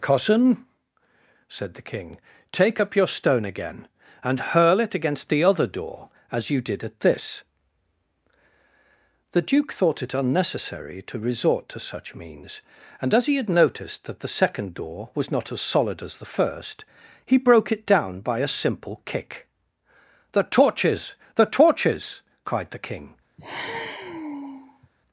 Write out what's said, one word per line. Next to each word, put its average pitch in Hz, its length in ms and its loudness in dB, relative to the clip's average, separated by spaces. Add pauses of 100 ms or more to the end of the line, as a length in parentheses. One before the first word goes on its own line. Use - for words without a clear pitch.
"Cousin," 220 640 4 (800)
said - 280 -10
the - 80 -18
King, 90 360 -10 (320)
"take 220 300 4
up 208 160 0
your 190 140 4
stone 123 360 2
again 92 440 -8 (340)
and 131 160 0
hurl 170 400 4
it 226 160 -2
against 147 340 -4
the 151 140 2
other 170 240 4
door 87 420 -10 (220)
as 120 180 -4
you 135 120 0
did 113 240 -6
at - 160 -12
this." - 420 0 (1900)
The 175 80 4
duke 294 320 0
thought - 280 0
it 123 140 -6
unnecessary 123 880 -2
to - 160 -10
resort 120 500 0
to - 120 -12
such - 340 -12
means, 78 460 -14 (400)
and 131 120 0
as 240 140 2
he 285 100 0
had 226 120 -4
noticed 165 560 2
that - 160 -10
the - 140 -8
second 104 380 -2
door 85 420 -10
was 143 160 -2
not 127 200 -2
as 117 100 -8
solid 113 400 0
as - 160 -12
the - 80 -16
first - 600 -4 (400)
he 262 120 4
broke 240 360 4
it 214 120 -4
down 98 360 2
by 117 180 -2
a 139 80 0
simple 110 580 -4
kick. - 440 -8 (840)
"The 202 140 2
torches! - 680 2 (200)
the 226 100 6
torches!" - 760 2 (240)
cried 101 260 -4
the - 80 -12
King. 76 360 -12 (2000)